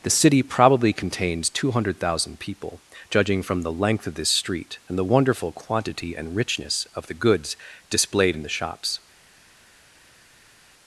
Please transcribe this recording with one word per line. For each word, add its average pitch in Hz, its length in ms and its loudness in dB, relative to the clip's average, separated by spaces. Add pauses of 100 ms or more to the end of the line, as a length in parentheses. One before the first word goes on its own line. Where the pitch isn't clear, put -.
The - 60 -4
city 139 320 6
probably 123 520 4
contains 87 580 -2
two 139 200 -2
hundred 104 280 -2
thousand 80 400 -2
people, - 420 -12 (300)
judging 98 320 2
from 90 180 -2
the 82 100 -4
length 104 360 0
of 82 80 -10
this 80 160 -2
street - 480 -4 (100)
and 90 80 -4
the 95 80 0
wonderful 117 460 2
quantity 85 640 -6
and 82 200 -10
richness - 600 -4
of 87 100 -10
the - 80 -14
goods 87 420 0 (360)
displayed 95 440 2
in 78 60 -8
the 73 80 -12
shops. - 520 -6 (1900)